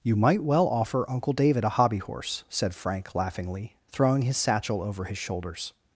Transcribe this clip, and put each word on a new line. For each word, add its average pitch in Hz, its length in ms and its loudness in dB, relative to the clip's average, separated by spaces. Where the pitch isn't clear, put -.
"You 113 120 2
might 143 280 4
well 156 240 4
offer 120 420 0
uncle 131 240 -2
David 139 300 4
a 110 60 2
hobby 113 300 4
horse," - 500 -8
said - 240 -2
Frank, 92 400 -6
laughingly, 92 640 -4
throwing 135 320 2
his 131 140 0
satchel 107 440 0
over 98 220 -4
his 98 140 -6
shoulders. 90 560 -8